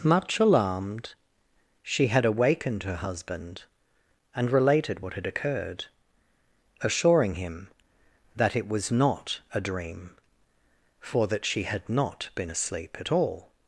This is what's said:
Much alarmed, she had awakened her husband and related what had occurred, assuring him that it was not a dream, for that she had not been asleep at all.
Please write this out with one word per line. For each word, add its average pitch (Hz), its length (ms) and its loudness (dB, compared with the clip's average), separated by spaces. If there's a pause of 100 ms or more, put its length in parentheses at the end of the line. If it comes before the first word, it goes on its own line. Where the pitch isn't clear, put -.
Much 170 360 2
alarmed, 104 720 2 (720)
she - 240 0
had 120 180 4
awakened 117 580 2
her 95 120 -4
husband 87 680 -8 (720)
and 123 140 0
related 135 560 2
what 92 120 -8
had 95 120 -6
occurred, 95 600 -6 (920)
assuring 120 540 4
him 87 340 -8 (680)
that 110 180 2
it 104 140 0
was 107 220 -2
not 120 500 2 (120)
a 107 80 -2
dream, 90 500 -8 (880)
for 117 260 0
that 101 180 -2
she - 180 -2
had 90 260 -6
not 127 460 -2
been 87 160 -6
asleep 82 520 -8
at - 120 -4
all. 120 380 0 (180)